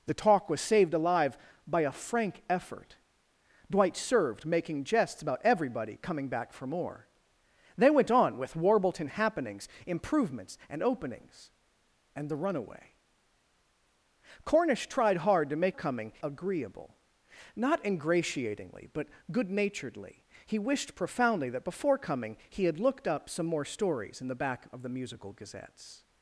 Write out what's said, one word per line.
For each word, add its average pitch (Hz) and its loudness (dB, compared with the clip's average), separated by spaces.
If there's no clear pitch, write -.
The 156 -4
talk 208 4
was 156 0
saved 196 4
alive 165 2
by 165 2
a 139 2
frank - -4
effort. - -6
Dwight 202 4
served, 170 2
making 160 0
jests 214 0
about 143 -2
everybody 123 2
coming 147 -4
back 120 -4
for - -10
more. 139 -6
They 233 8
went 285 6
on 202 4
with 127 -6
Warbleton 180 4
happenings, 135 -4
improvements 170 -2
and 156 -8
openings; - -6
and 147 -8
the 156 -4
runaway. 151 -6
Cornish 311 4
tried 214 2
hard 165 4
to 147 -2
make 180 0
coming 117 -4
agreeable, 151 -6
not 277 0
ingratiatingly 151 -2
but 151 -6
good 185 -2
naturedly. 147 -6
He 214 -2
wished 254 -2
profoundly 190 0
that 127 -6
before 277 0
coming 117 -4
he 196 -2
had 165 0
looked 262 0
up 156 -4
some 165 -4
more 156 -2
stories 147 -4
in 131 -8
the 131 -6
back 127 -6
of 127 -14
the 127 -6
Musical 120 -8
Gazettes. - -18